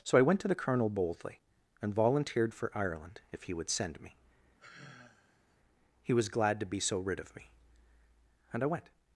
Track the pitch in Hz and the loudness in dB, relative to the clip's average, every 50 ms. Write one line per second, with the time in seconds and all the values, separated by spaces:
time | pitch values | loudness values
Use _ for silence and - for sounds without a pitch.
0 | _ - - 131 131 147 190 190 - 202 175 - - - 127 127 113 107 104 101 | _ 6 6 6 8 8 4 4 2 -2 -2 0 0 0 2 2 2 2 2 0
1 | 90 82 85 - - - - _ _ _ _ _ _ _ _ _ - 104 101 110 | 0 0 -2 -6 -10 -12 -12 _ _ _ _ _ _ _ _ _ -6 -2 2 4
2 | 110 117 135 147 143 - - 120 113 113 - - 120 110 - 104 101 92 82 78 | 4 4 4 4 0 0 2 2 2 2 0 -4 -8 -6 -2 -2 -2 -2 -2 -4
3 | 78 87 104 - - _ - - - - 90 82 80 - - - 104 85 76 - | -10 -14 -16 -18 -16 _ -14 -12 -8 -6 -6 -6 -4 -4 -2 -4 -4 -6 -6 -10
4 | - 92 - _ _ _ _ _ _ _ _ _ - - - - - - - - | -14 -18 -18 _ _ _ _ _ _ _ _ _ -20 -20 -20 -20 -20 -20 -20 -20
5 | - - _ _ _ _ _ _ _ _ _ _ _ _ _ _ _ _ _ _ | -20 -20 _ _ _ _ _ _ _ _ _ _ _ _ _ _ _ _ _ _
6 | _ - 127 117 113 104 - 120 107 104 107 107 107 90 101 98 - - 110 92 | _ 2 2 2 2 0 0 2 2 2 2 0 -4 -6 -4 -4 -2 -2 -2 -2
7 | 92 95 90 - - - - - - - _ _ - _ - - - _ - _ | -2 -2 -4 -4 -6 -14 -16 -20 -20 -20 _ _ -20 _ -20 -20 -20 _ -20 _
8 | _ _ _ _ _ _ _ _ _ _ - 117 127 147 170 156 - - _ _ | _ _ _ _ _ _ _ _ _ _ -4 -4 -2 -2 -2 -6 -8 -16 _ _
9 | _ _ _ | _ _ _